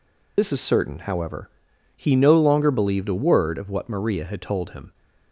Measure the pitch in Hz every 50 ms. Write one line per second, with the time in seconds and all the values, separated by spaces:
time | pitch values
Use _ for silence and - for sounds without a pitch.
0 | _ _ _ _ _ _ _ - 147 - 143 131 - - 123 107 - - 69 82
1 | - - 92 87 85 80 85 90 101 _ _ _ _ _ _ _ _ _ _ _
2 | - 151 135 131 135 143 160 165 156 147 147 151 147 151 135 113 101 101 98 98
3 | 95 107 92 98 131 170 165 104 82 80 82 107 104 101 98 95 - - 110 98
4 | 101 113 101 85 78 82 101 87 - - 104 92 87 - - 71 67 - _ _
5 | _ _ _ _ _ _